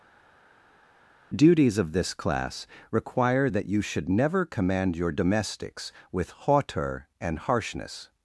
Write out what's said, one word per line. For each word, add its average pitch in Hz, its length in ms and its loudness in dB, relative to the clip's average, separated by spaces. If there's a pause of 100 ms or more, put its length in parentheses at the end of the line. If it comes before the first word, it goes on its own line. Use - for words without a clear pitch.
(1300)
Duties 139 440 6
of 80 140 -2
this 87 200 0
class 65 540 -4 (240)
require 123 580 0
that 101 180 -2
you 101 160 0
should 87 280 -6
never 156 360 0
command 95 520 0
your 85 160 -2
domestics - 800 -2 (180)
with 90 200 -4
hauteur 71 760 -2 (140)
and 82 180 -4
harshness. - 720 -6 (160)